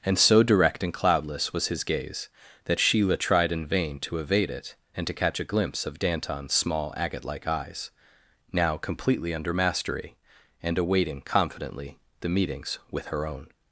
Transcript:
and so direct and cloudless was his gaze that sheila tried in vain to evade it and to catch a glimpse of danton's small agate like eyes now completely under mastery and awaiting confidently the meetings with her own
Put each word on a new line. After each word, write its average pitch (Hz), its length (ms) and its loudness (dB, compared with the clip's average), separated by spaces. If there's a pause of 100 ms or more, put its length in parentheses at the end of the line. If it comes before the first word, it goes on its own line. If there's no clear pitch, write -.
and 98 140 2
so 110 260 8
direct 92 400 4
and 87 100 -4
cloudless 76 600 0
was 85 140 -2
his 82 160 -4
gaze 76 460 -4 (360)
that 87 140 0
sheila 98 360 4
tried 85 360 4
in 80 140 -4
vain 78 340 -2
to - 180 -6
evade 87 320 0
it - 260 -10 (200)
and 85 120 -4
to 87 60 -4
catch 85 260 0
a 87 60 -4
glimpse 101 400 -2
of 76 140 -6
danton's 78 540 -2
small 78 440 0
agate 82 280 -6
like 73 220 -6
eyes 80 440 -4 (600)
now 85 260 0
completely 85 560 -2
under 80 200 -4
mastery 87 640 -2 (440)
and 85 160 0
awaiting 87 440 2
confidently 71 760 -2 (240)
the 87 80 -2
meetings 78 500 -2 (120)
with - 160 -6
her 76 180 -4
own 76 220 -8 (240)